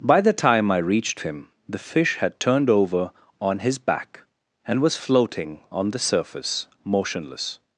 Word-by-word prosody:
By - - +7
the 215 +2 +5
time 110 - +4
I 90 - +2
reached 100 +6 0
him 75 -2 -8 0.2
the - - -6
fish 165 +1 +1
had - - -2
turned 130 +1 +3
over 90 -3 +2 0.3
on 95 0 -1
his 130 +4 -1
back 130 - -4 0.4
and 125 +2 0
was 160 +1 +3
floating 110 - 0
on 95 +2 -2
the - - -6
surface, - - -1 0.2
motionless. 100 0 -3
105 Hz, 160 wpm, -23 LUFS, 95-130 Hz, 0.4 s, By